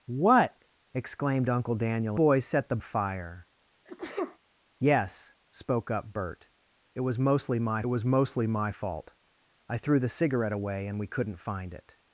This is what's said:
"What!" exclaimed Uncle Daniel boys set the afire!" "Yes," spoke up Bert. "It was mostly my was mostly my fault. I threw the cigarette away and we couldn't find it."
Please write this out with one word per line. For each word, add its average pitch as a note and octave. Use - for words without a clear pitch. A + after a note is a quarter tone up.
"What!" E3
exclaimed C3+
Uncle A#2+
Daniel A2+
boys C#3
set -
the A#2+
afire!" F#2+
"Yes," B2+
spoke -
up G#2+
Bert. F#2
"It B2
was B2+
mostly C3+
my A2
was A#2+
mostly C3
my G#2+
fault. F2
I A#2+
threw C#3+
the B2
cigarette A#2+
away G2+
and G2+
we G#2
couldn't G#2
find F#2+
it." -